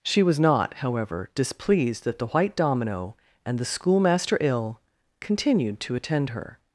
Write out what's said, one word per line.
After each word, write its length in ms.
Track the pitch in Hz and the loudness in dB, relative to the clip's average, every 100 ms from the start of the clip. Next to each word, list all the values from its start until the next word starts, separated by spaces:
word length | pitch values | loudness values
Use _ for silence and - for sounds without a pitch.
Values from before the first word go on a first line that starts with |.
She 200 | - 202 | 0 4
was 160 | 180 151 | 4 4
not, 340 | 160 131 - | 4 4 0
however, 560 | - 127 120 107 82 95 | -4 -4 -2 -4 -6 -6
displeased 680 | - 127 - - 196 120 110 | -4 -4 -2 0 2 2 -2
that 140 | - - | -6 -4
the 80 | |
white 300 | 117 156 196 | -2 0 0
domino 600 | - 156 127 113 92 92 - _ _ | 0 0 2 -2 -4 -8 -12 _ _
and 120 | - 120 | -6 -4
the 80 | |
schoolmaster 720 | 120 - 180 190 190 180 - - | -4 -4 0 4 4 2 0 0
ill 380 | 147 123 110 110 _ _ _ _ | 0 0 -4 -10 _ _ _ _
continued 600 | - 208 294 226 110 104 | -4 -2 2 2 0 -4
to 140 | - | -4
attend 360 | 123 - 151 135 | -6 -2 -2 -2
her. 300 | 113 - - _ | -6 -10 -16 _